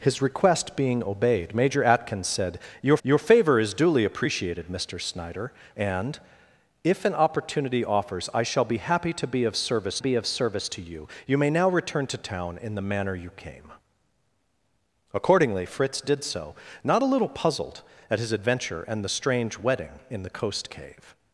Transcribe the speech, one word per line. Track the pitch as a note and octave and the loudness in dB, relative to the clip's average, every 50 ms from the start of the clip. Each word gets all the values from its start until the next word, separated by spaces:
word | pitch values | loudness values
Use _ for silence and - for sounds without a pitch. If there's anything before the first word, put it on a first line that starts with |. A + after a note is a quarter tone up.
His | - C#3 B2 - | 2 2 2 2
request | C3+ C3 - - - F#3 E3+ - - - - | -2 -2 2 4 4 4 4 4 -2 -6 -2
being | - C#3 C3 B2 A#2+ - | -2 0 0 0 -2 -2
obeyed, | F#2+ G2 G2 B2 A#2+ A#2+ F#2+ E2+ - G#2 | -4 -2 0 2 2 2 2 -2 -2 0
Major | A2+ B2+ C#3 C3+ C#3+ C3 | 2 2 2 2 4 6
Atkins | A#2+ A#2 - - - A2 G2 F2+ | 6 6 4 4 -6 -6 -6 -4
said: | - - - G2 F2+ E2+ - - - - - | -4 -2 -2 -4 -4 -4 -10 -16 -16 -16 -2
"Your | - C3+ D3+ D3 | 4 4 4 4
your | - B2+ C#3+ D3 | 4 2 2 2
favor | - - A3+ A#3+ G#3 D#3 C3+ A2+ | 6 6 6 8 8 6 4 4
is | A2 G#2 F#2+ | 4 2 2
duly | - D3+ F3 D#3+ B2 G#2+ | 2 2 4 4 4 2
appreciated, | F#2+ - - - A2+ - - G2+ F2+ E2+ F2 D#2+ E2 | 2 0 -2 -2 -2 -2 -2 -4 -4 -4 -6 -6 -8
Mister | F2+ F#2 - - - F2 | -6 -6 -6 -8 -8 -8
Snyder, | - - - F#2 E2+ E2+ F2 F2+ A2+ - - - - - _ | -8 -8 -8 -8 -10 -8 -8 -8 -8 -10 -10 -18 -20 -16 _
and, | - G#2 G2+ F#2 F#2 A2+ C3 D3+ - - - - - - _ _ _ _ _ _ _ - | -2 -2 0 0 -2 -2 -4 -6 -10 -16 -20 -20 -20 -20 _ _ _ _ _ _ _ 0
if | D#3+ F#3+ - - | 0 2 2 0
an | G#3 E3+ | -2 2
opportunity | D3+ D#3 D#3 - D3 - - - D#3 C#3 B2+ B2 B2 A2+ | 4 2 2 2 -2 -4 -2 -4 -2 -2 0 0 0 0
offers, | F#2 G#2 G2+ G2 - F#2+ F2+ - - | 2 2 0 0 0 -6 -6 -6 -2
I | - A#2 A#2 | -2 -2 -2
shall | - - C#3 A#2+ | 0 0 0 0
be | G#2+ A#2+ G#2+ | 0 0 -4
happy | - - F3 F3 - E3+ E3 | 0 0 0 0 0 -4 -4
to | - - | -4 -6
be | C3 C3 B2+ | -2 0 0
of | A#2+ A2 G2 | 0 0 0
service | - - - B2 A2 F#2+ G2 - | -2 -2 -2 -2 -2 -2 -4 -6
be | - B2+ C3+ | -2 -2 0
of | B2+ A#2 G#2 | 0 0 0
service | - - - C3 A2+ G2 G2+ - - | -2 -2 -2 -2 -2 -2 -4 -6 -6
to | - - | -8 -10
you. | F2 E2+ E2+ D#2 D2+ - - - - | -10 -12 -12 -14 -14 -14 -18 -16 -2
You | - C3+ | 0 2
may | C#3+ D3 D3 | 2 2 2
now | D3+ E3 F#3 F#3+ | 2 4 4 4
return | F3+ E3+ - - - D3+ C3+ | 4 2 0 0 -2 -2 -2
to | - - | -2 -6
town | A#2 - - G#2 F2+ F2+ F2 F2 | -10 -8 -8 -6 -6 -6 -6 -8
in | F2+ - A2 G#2+ | -8 -8 -6 -6
the | G2 G2 G2 | -4 -2 -2
manner | G2+ G2+ G2 G2 F#2+ | -2 -2 -2 -2 -4
you | F2+ F2 F2+ | -6 -8 -12
came." | - - - D#2 C2 B1+ - D2+ - - _ _ _ _ _ _ _ _ _ _ _ _ _ _ _ _ _ _ _ _ _ _ _ _ _ _ - | -14 -14 -16 -16 -16 -16 -20 -20 -20 -20 _ _ _ _ _ _ _ _ _ _ _ _ _ _ _ _ _ _ _ _ _ _ _ _ _ _ -4
Accordingly, | G2+ - - F#3 F#3+ D#3+ A#2+ G2+ F#2 F2+ | 0 4 6 6 6 6 4 2 -2 -4
Fritz | - - - C3+ C3 - - | -6 -2 -2 -2 -2 -2 -6
did | - C#3 C#3+ C#3 - | -2 -2 -2 -2 -2
so, | - - F2 D#2 D2+ - - - - - - - | -8 -6 -8 -8 -10 -14 -16 -20 -20 -20 -6 0
not | C3 E3+ A3+ C4+ | 2 2 2 4
a | C4+ | 2
little | C4+ C4 A3 - | 2 2 0 -2
puzzled | - - - E3 C#3+ - - - - - - - - - - _ | -2 0 0 0 2 0 -6 -8 -8 -16 -20 -20 -20 -20 -4 _
at | A2+ | -2
his | G#2+ A#2 A2 | -2 0 -2
adventure | A2+ G2+ G2 A#2+ B2+ A#2+ - - F2+ E2 E2+ | -2 0 2 0 0 0 -2 -6 -6 -8 -6
and | - A2 G#2+ G2 | -6 -6 -4 -4
the | F#2+ | -4
strange | - - - C#3+ B2+ B2 A#2 A2 - - | -4 -2 0 0 0 2 0 -2 -6 -2
wedding | F#2+ B2 C3 - D#2+ D2 D2 - - - | 0 0 0 0 -4 -12 -12 -20 -14 -12
in | B2+ G2 F#2 | -10 -10 -8
the | - | -10
coast | - - - G#2 F#2+ - - - | -6 -4 -4 -4 -4 -6 -8 -10
cave. | - - C#2+ C2+ C#2 - - - - _ _ _ | -14 -14 -16 -16 -18 -20 -20 -20 -20 _ _ _